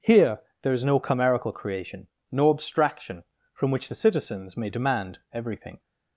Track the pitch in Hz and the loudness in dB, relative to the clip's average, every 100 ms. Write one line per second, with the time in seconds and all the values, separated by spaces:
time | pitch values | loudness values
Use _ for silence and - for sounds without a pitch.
0 | - 226 139 107 _ _ 135 127 135 139 | 6 6 6 0 _ _ -2 0 2 0
1 | - 127 127 123 117 - 104 95 90 95 | 2 0 2 2 -2 -6 -6 -6 -8 -14
2 | 90 _ _ 131 147 147 - - 147 - | -18 _ _ 2 2 2 -2 0 0 -2
3 | - 87 _ _ _ - 135 131 - 120 | -14 -14 _ _ _ -4 -2 -2 -4 0
4 | 220 170 - 101 95 117 107 120 135 120 | 0 0 -4 -8 -10 -8 -6 -2 -2 -2
5 | 95 92 _ 120 117 101 - - _ _ | -6 -14 _ -10 -8 -8 -12 -18 _ _
6 | _ | _